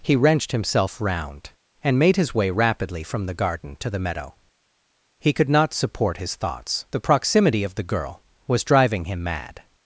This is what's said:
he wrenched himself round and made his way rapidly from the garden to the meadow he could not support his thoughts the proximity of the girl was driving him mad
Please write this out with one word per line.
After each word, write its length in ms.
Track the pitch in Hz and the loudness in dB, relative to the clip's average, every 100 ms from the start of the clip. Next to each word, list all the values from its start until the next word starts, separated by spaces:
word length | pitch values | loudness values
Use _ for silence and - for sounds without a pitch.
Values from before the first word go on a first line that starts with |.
he 140 | - | 2
wrenched 360 | 135 143 156 - | 4 4 2 0
himself 480 | 120 101 117 95 - | -4 0 0 0 -2
round 520 | 104 87 73 71 - _ _ _ | -4 -2 -6 -12 -20 _ _ _
and 160 | 143 131 | 0 4
made 160 | 165 | 4
his 180 | 190 165 | 4 0
way 160 | 110 98 | 0 0
rapidly 520 | 92 113 110 85 85 | 2 0 0 -6 -8
from 220 | 78 104 | -6 -4
the 80 | 92 | -4
garden 420 | 87 95 82 71 71 | -2 -4 -4 -12 -10
to 100 | 123 | -6
the 100 | 101 | -4
meadow 360 | 90 80 69 _ _ _ _ _ _ _ _ _ | -4 -6 -10 _ _ _ _ _ _ _ _ _
he 140 | 151 | -2
could 160 | 143 139 | 2 4
not 240 | 151 156 | 4 2
support 440 | - 127 - 107 85 | 0 -4 0 -2 -2
his 180 | 90 | -8
thoughts 500 | - 95 64 - - - | -4 -6 -6 -8 -8 -6
the 80 | 127 | -6
proximity 640 | - 139 - 208 190 113 | 2 2 4 4 4 2
of 120 | 98 | -2
the 80 | - | -6
girl 380 | 90 92 69 - _ _ - | -4 -4 -4 -12 _ _ -2
was 160 | 123 | -2
driving 420 | - 139 127 101 | 4 4 4 0
him 180 | 85 92 | -4 -6
mad 380 | 87 76 - - _ _ | -4 -6 -10 -20 _ _